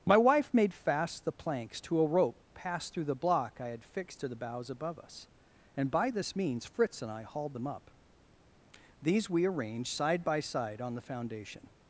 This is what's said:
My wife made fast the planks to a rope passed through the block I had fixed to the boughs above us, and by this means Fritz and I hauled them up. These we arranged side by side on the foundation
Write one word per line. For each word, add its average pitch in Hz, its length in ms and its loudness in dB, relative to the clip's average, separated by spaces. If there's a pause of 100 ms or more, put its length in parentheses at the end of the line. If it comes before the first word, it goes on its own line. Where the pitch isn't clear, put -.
My 190 120 10
wife 269 340 6
made 208 220 4
fast 156 520 -2
the 160 60 0
planks 127 500 -6
to 165 180 0
a 160 80 6
rope 151 480 2
passed 175 380 -6
through 170 100 -4
the 143 120 -2
block 139 460 0
I 123 60 -6
had 117 160 -8
fixed - 380 -12
to 143 60 -4
the 123 80 -6
boughs 120 340 -8
above 151 300 -8
us, - 300 -18 (480)
and 139 160 2
by 208 180 4
this - 280 -4
means 143 300 -2
Fritz - 360 0
and 117 80 -6
I 110 140 -8
hauled 143 320 -6
them 123 120 -6
up. 127 260 -10 (1080)
These 190 280 2
we 170 160 2
arranged 123 440 -4
side 170 340 0
by 156 160 0
side 113 420 -4
on 123 140 -4
the 120 60 -8
foundation 113 680 -10 (200)